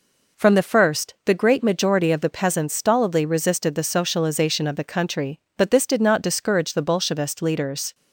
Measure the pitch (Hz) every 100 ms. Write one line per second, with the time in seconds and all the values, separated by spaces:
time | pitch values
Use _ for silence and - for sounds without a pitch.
0 | _ _ _ _ 214 196 - 226 180 151
1 | - _ - 185 214 262 233 185 190 196
2 | 170 160 160 - 185 175 151 - - 240
3 | 214 165 151 160 180 175 165 147 156 180
4 | 175 175 160 151 160 - 151 147 147 180
5 | 170 - 139 156 _ - 196 262 - 254
6 | 214 214 175 - - 196 160 - 151 175
7 | - 156 147 - 165 156 139 143 - _
8 | _